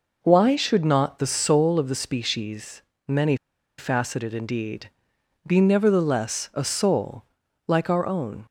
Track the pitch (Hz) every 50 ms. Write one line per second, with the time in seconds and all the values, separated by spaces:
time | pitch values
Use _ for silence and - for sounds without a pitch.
0 | _ _ _ _ _ 170 175 180 208 254 285 285 - - 233 196 156 156 143 135
1 | 139 - - _ 139 - - - - - 156 151 156 165 170 165 139 131 135 -
2 | - - 139 123 113 - - 117 107 104 107 104 - - - - _ _ _ _
3 | _ - 139 143 151 156 139 127 _ _ _ _ _ _ _ - - - 131 123
4 | 120 - - 127 117 113 110 117 113 113 123 117 110 107 107 - - - _ _
5 | _ _ _ _ _ _ _ _ _ 151 175 185 190 190 196 202 208 214 196 180
6 | 165 151 131 117 110 110 - - - - _ - 139 - - - - 202 170 113
7 | 101 - - 117 _ _ _ _ _ _ _ _ _ - 170 165 165 - 175 175
8 | - - 190 180 135 107 98 101 110 _